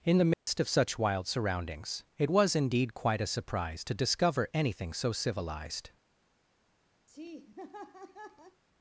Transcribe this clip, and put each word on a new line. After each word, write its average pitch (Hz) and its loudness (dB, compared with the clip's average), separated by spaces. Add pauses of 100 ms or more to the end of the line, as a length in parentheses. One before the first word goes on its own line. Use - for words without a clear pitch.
In 170 6
the 180 8
midst - 0
of 160 2
such - 2
wild 98 2
surroundings 90 -2 (120)
it 147 2
was 190 4
indeed 127 2
quite 107 0
a 87 0
surprise 85 -4
to - -6
discover 131 0
anything 107 -2
so - -2
civilized. 80 -6 (3000)